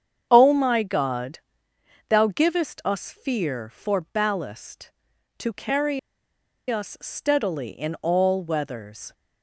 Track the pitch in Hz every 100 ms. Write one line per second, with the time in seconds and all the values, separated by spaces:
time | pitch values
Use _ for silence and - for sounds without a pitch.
0 | _ _ _ 240 277 285 269 233 202 165
1 | 135 123 127 - _ _ _ _ _ _
2 | _ 214 220 - 330 349 311 - 196 196
3 | - - - 240 160 127 113 - - 196
4 | 165 214 208 202 120 110 - - - _
5 | _ _ _ _ 233 - - 277 294 277
6 | _ _ _ _ _ _ - 220 202 -
7 | - - - 285 214 156 117 - 156 165
8 | 170 180 190 190 165 156 143 120 104 107
9 | - _ _ _